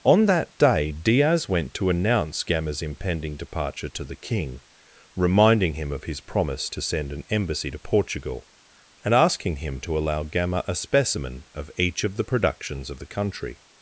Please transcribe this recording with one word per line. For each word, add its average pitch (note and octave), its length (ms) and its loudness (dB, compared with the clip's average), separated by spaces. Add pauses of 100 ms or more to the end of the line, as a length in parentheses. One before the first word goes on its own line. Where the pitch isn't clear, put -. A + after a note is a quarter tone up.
On F#3 220 8
that F#3 320 0
day E2+ 340 4
Diaz C3 560 2
went E2+ 280 0
to F#2+ 140 0
announce F2+ 540 0
Gama's D#2+ 380 -2
impending D#2 560 -4
departure D2 520 -6
to - 140 -8
the C#2 120 -8
king, C#2+ 460 -4 (540)
reminding F#2 600 6
him D2 180 -4
of C2+ 120 -6
his - 180 -6
promise D2+ 480 -2
to - 120 -8
send D2+ 320 -4
an C#2+ 180 -8
embassy D#2+ 420 -2
to C#2+ 80 -10
Portugal, C2 680 -2 (580)
and G#2+ 100 2
asking C3+ 440 2
him C#2+ 220 -6
to D#2+ 180 -2
allow D2+ 240 -2
Gama F2 460 -2
a F2+ 80 -4
specimen C#2 800 -2
of C#2+ 240 -10
each F2+ 260 0
of G2+ 120 -2
the G#2+ 80 -2
productions D#2+ 680 -2
of C2+ 100 -12
the C#2 60 -10
country. F#2+ 560 -6 (200)